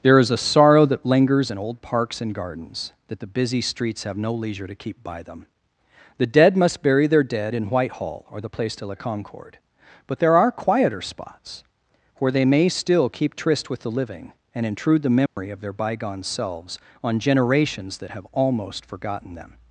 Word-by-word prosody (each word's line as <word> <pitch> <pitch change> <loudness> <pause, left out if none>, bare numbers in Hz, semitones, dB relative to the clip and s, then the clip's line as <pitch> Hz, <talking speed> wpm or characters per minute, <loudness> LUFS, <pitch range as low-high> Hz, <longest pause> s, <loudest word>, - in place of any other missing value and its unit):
There 135 0 +9
is 125 -2 +3
a 120 - +2
sorrow 150 +3 +7
that 135 -2 -3
lingers 135 0 +3
in 100 - -7
old 115 +4 -8
parks 120 0 -3
and 110 -3 -5
gardens 90 -5 -9
that - - -11
the - - -11
busy 125 +5 -2
streets 115 -1 -4
have 100 -2 -7
no 110 +2 -4
leisure 110 -4 -7
to 100 +2 -13
keep 110 +3 -13
by 85 -1 -11
them; - - -18 0.7
the 125 - 0
dead 160 - +7
must 175 -3 +2
bury 140 +1 +4
their 155 -1 +5
dead 115 -4 -5
in 110 -4 -4
Whitehall 130 -1 -3
or 105 - -11
the 115 - -9
Place 115 0 -6
de 105 - -11
la 100 - -9
Concorde, 105 -2 -10 0.5
but 135 - -6
there 165 0 +6
are 235 +8 +5
quieter - - +1
spots - - -13 0.5
where 130 -1 0
they 135 -1 +2
may 150 +7 +4
still 175 0 +1
keep 150 -1 -4
tryst 160 -5 -1
with 130 - -7
the 115 - -6
living 115 -8 -7 0.2
and 115 -1 -4
intrude 155 +10 +1
the 125 -4 +2
memory 100 -8 -2
of 100 -1 -12
their 100 -1 -8
bygone 110 -2 -6
selves 90 -1 -7 0.3
on 115 -2 -1
generations 130 -6 +1
that - - -13
have - - -13
almost 125 -8 -2
forgotten 100 -1 -10
them. 85 -7 -18
120 Hz, 200 wpm, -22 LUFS, 105-135 Hz, 0.7 s, There